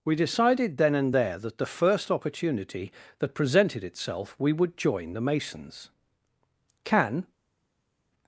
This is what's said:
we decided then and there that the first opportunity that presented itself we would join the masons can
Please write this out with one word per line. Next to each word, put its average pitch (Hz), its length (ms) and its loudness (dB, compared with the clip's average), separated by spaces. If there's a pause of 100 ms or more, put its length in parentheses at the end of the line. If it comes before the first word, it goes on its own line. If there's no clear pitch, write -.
we 156 120 0
decided 233 640 2
then 151 180 4
and 135 180 2
there 110 280 2
that 110 180 -8
the - 80 -2
first 190 460 0
opportunity 135 800 -4 (260)
that 143 160 -4
presented 151 480 2
itself - 560 -8
we 143 140 2
would 170 240 -2
join 90 400 -2
the 110 80 -6
masons 123 680 -6 (920)
can 160 420 2 (1000)